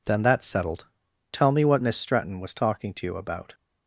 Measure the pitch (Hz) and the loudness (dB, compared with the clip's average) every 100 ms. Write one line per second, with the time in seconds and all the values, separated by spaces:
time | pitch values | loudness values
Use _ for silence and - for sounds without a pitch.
0 | - 104 117 127 - 95 85 80 - _ | 0 2 4 4 2 0 -2 -6 -12 _
1 | _ _ _ - 139 143 147 139 120 - | _ _ _ 2 2 4 4 2 2 -2
2 | - 123 85 95 92 - 113 107 104 - | 0 -2 -2 -10 -10 -2 -2 -2 -8 -8
3 | 90 85 98 87 - - _ _ | -8 -8 -8 -10 -10 -20 _ _